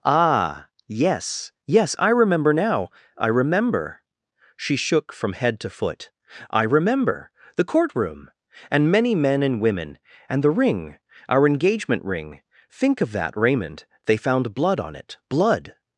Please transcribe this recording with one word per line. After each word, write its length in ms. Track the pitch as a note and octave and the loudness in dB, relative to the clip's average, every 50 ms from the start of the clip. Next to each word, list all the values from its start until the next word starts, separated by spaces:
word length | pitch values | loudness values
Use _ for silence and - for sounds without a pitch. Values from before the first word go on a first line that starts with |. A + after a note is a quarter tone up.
| _ | _
"Ah! 640 | C#3 C#3+ D#3+ E3+ D#3+ C#3+ A2 F2+ D#2 D2 D2 - _ _ _ _ | 2 2 4 4 4 2 2 0 -2 -6 -12 -18 _ _ _ _
Yes, 640 | - G#2+ A2 D3 F#3 D#3 F2 - - - - - - _ _ _ | -12 -4 -2 0 0 0 -2 -6 -10 -10 -12 -12 -16 _ _ _
yes, 300 | - D#3 A3+ G3+ - - - | 2 2 2 2 2 -2 -2
I 100 | F3+ G#3 | 0 2
remember 440 | A#3+ A#3+ A3+ G3+ F3 D#3+ C#3+ D3+ D3+ | 4 4 4 2 2 2 2 2 2
now! 360 | D#3 F#3+ A3+ F#3 A2 F2+ - _ - _ _ _ | 2 0 0 -2 -2 -4 -6 _ -20 _ _ _
I 100 | - - | -2 0
remember!" 720 | A2+ A2+ B2 C3 D3 E3+ G3 A#3+ B3 D3 F2+ D2+ D2+ D#2+ _ _ _ _ _ _ _ _ _ _ _ _ | 2 2 2 2 2 2 0 0 0 -2 -2 -4 -6 -12 _ _ _ _ _ _ _ _ _ _ _ _
She 180 | - - - D3 | -12 -4 -4 -4
shook 380 | B2+ - - E3+ D#3 - - - | -2 0 0 0 0 0 -4 -8
from 200 | - - G#2 F#2 | -4 -4 -4 -2
head 260 | - C3 A#2+ A2+ G#2+ | 0 -2 -2 -2 -2
to 100 | - G2+ | -10 -12
foot. 400 | - - G#2+ E2+ D2 _ - - _ _ _ _ - - - - | -6 -4 -4 -4 -4 _ -16 -20 _ _ _ _ -20 -20 -14 -2
"I 140 | - A2 A2+ | 0 0 2
remember! 680 | A2 C3+ D#3 E3 G#3 B3+ C#4 B3+ D3+ - C#2+ C#2 _ _ _ - - _ | 2 2 2 2 2 0 0 0 -2 -2 -4 -10 _ _ _ -20 -8 _
The 80 | - F3+ | -4 -2
courtroom! 680 | - - D#4+ E4+ D4+ - B2+ G#2 E2 D2+ D2 D2 - _ _ _ _ _ - - - | 2 2 0 0 2 0 -2 -4 -4 -4 -12 -18 -20 _ _ _ _ _ -20 -8 -2
And 220 | - D3 D3 D#3+ | 0 2 2 4
many 240 | F#3 G#3+ A#3+ B3 A3 | 4 2 2 2 0
men 280 | E3+ C#3+ C3+ C#3 C#3 C#3 | 2 2 2 2 2 0
and 180 | C3+ B2+ G#2+ | 0 0 0
women! 360 | G#2 A2+ G2+ F2+ D#2+ D2 C#2+ _ _ _ - - - _ | 0 0 0 0 -6 -10 -14 _ _ _ -20 -20 -8 _
And 140 | B2+ C#3 C#3+ | -2 2 2
the 80 | D3 | 2
ring 460 | D#3 A3+ C4+ A#3 B2 F#2 D#2+ D2+ D2+ _ _ _ _ - - | 2 2 0 0 0 -2 -6 -10 -16 _ _ _ _ -20 -6
our 200 | - B2+ C3+ C#3+ | 0 2 4 4
engagement 560 | D3 C#3+ C3+ D3 F#3 A3 A3 - - A#2+ F2+ - | 4 4 2 2 0 0 -2 -2 -4 -4 -4 -2
ring 360 | F#2+ F#2+ E2 D2+ D2+ D2 - _ _ _ _ _ _ | -6 -6 -6 -8 -12 -16 -20 _ _ _ _ _ _
think 300 | _ - C4 C#4 C4+ - | _ -2 0 0 2 0
of 120 | E3 A#2 G#2 | -2 -4 -2
that, 240 | G2 E2+ D2+ - | -4 -4 -4 -2
Raymond! 480 | G#2+ A2 B2 C#3 B2 F2+ D2 D#2+ - - _ _ _ _ | 0 2 2 2 0 -4 -6 -10 -16 -20 _ _ _ _
They 120 | - - | 0 0
found 380 | A2 - C#3 C3 C3 B2 A#2 G#2 | 2 2 0 0 0 0 -4 -4
blood 240 | C3 D3+ F#3 G3 D3 | -2 -2 -2 -2 -2
on 160 | E2+ D#2 D2 | -6 -10 -12
it, 220 | C#2 - - - _ _ _ | -14 -16 -18 -20 _ _ _
blood!" 460 | B2+ D3 F#3+ A3+ F#3 F#2 C#2+ - - _ _ _ _ | 0 0 2 2 0 -2 -4 -14 -20 _ _ _ _